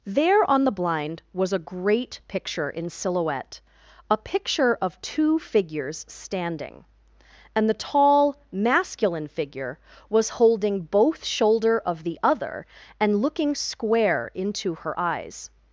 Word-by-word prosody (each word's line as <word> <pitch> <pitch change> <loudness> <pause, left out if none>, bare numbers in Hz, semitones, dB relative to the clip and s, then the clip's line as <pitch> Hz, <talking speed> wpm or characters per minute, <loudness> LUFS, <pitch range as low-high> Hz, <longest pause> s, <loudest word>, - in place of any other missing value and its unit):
There 320 - +4
on 270 -1 +5
the 260 - +3
blind 165 -4 -3
was 190 +1 -1
a 190 - +1
great 200 +8 -2
picture 190 -6 -4
in 165 +4 -7
silhouette 175 -1 -4 0.5
a 215 - +4
picture 260 - +1
of 185 -4 -3
two 310 +1 +1
figures 160 - -2
standing, 170 -5 -7 0.7
and 220 0 +3
the - - +4
tall, 285 +4 +4
masculine 210 - +1
figure 135 -2 -7 0.3
was 220 +1 +3
holding 215 -4 +3
both 205 - +2
shoulder 225 -1 +3
of 170 -2 -3
the 170 -1 -6
other 305 - 0 0.3
and 210 -1 +3
looking 290 +1 0
square 225 -6 +1
into 195 -2 -3
her - - -7
eyes. - - -4
210 Hz, 130 wpm, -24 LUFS, 175-245 Hz, 0.7 s, on